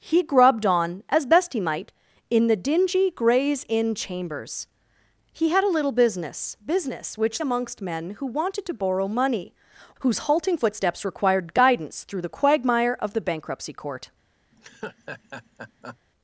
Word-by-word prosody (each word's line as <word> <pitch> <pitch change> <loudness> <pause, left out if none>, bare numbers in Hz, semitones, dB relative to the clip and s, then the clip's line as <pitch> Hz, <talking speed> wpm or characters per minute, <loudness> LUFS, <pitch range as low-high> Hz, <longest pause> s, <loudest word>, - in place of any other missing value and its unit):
He 345 +3 +2
grubbed 255 -7 +6
on, 175 +1 +1
as 305 -4 +2
best 350 +3 +5
he 235 - -1
might, 170 +1 -3 0.4
in 230 0 +4
the 225 - +4
dingy 370 - +1
Gray's 255 +4 +2
Inn 225 0 +1
chambers. 180 -7 -7 0.7
He 325 0 0
had 385 +4 +3
a 405 - +2
little 310 -6 +1
business 220 - 0
business 310 - -3
which 225 +8 -1
amongst 245 -7 -3
men 175 +1 -6
who 275 - -5
wanted 345 - -3
to 345 - -4
borrow 190 -2 -1
money, 235 -2 -2 0.4
whose 255 0 0
halting 340 +4 +2
footsteps 210 - -1
required 190 -3 0
guidance 250 - +3
through 190 -3 -7
the 175 - -5
quagmire 245 - +2
of 210 -1 -5
the 225 - -1
Bankruptcy 165 -4 -6
Court. - - -10
235 Hz, 145 wpm, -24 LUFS, 195-290 Hz, 0.7 s, grubbed